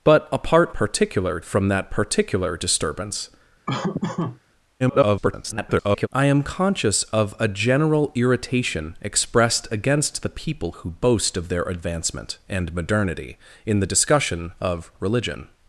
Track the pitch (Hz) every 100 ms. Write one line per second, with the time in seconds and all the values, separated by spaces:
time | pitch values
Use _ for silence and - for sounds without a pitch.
0 | - 156 - 131 - 165 170 - 104 -
1 | 214 - 90 85 - 107 98 98 - -
2 | 104 - 208 95 90 85 90 - 80 73
3 | 104 - - _ _ _ - 131 190 -
4 | 175 - 139 - _ _ _ _ 127 139
5 | 104 101 - - - 110 - - 101 101
6 | 110 131 139 143 143 - 190 190 113 -
7 | - 110 101 - 110 98 113 135 156 151
8 | 147 123 123 123 - 123 120 85 78 -
9 | 104 - - 120 117 - - 110 131 147
10 | 143 - - - - 151 85 - 92 82
11 | 123 110 - 95 85 87 - 87 85 82
12 | - - - - - 98 85 85 82 107
13 | 95 78 64 - - - - 101 95 98
14 | - 147 - 85 87 - 95 85 - _
15 | 92 120 98 65 - _